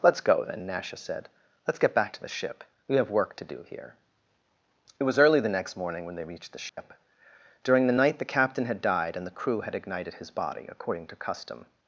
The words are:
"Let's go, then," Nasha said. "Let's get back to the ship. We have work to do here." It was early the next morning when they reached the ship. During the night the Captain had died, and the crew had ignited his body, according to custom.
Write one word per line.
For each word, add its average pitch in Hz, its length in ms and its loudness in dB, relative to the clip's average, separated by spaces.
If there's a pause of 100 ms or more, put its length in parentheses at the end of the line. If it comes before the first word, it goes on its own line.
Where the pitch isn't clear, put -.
"Let's 175 180 6
go, - 240 4
then," - 200 -8
Nasha 92 320 -6
said. - 320 -8 (380)
"Let's - 120 -4
get - 140 2
back 104 200 2
to - 80 -16
the - 80 -10
ship. - 340 -8 (240)
We 135 80 2
have 117 140 2
work 101 260 0
to - 80 -12
do 64 200 -12
here." - 320 -14 (1000)
It 143 60 -2
was 131 160 2
early 151 220 8
the 107 80 0
next 95 260 -2
morning 87 300 -6
when 87 100 -8
they 85 80 -6
reached - 300 -12
the - 40 -16
ship. - 360 -14 (720)
During 127 220 6
the 123 140 4
night 147 220 4
the - 140 -6
Captain 131 320 2
had 110 140 -4
died, 87 360 0
and 90 100 -6
the 90 100 -10
crew 113 260 -2
had - 120 -6
ignited 90 400 -6
his - 160 -14
body, - 380 -6
according 85 400 -6
to - 80 -16
custom. - 500 -8 (220)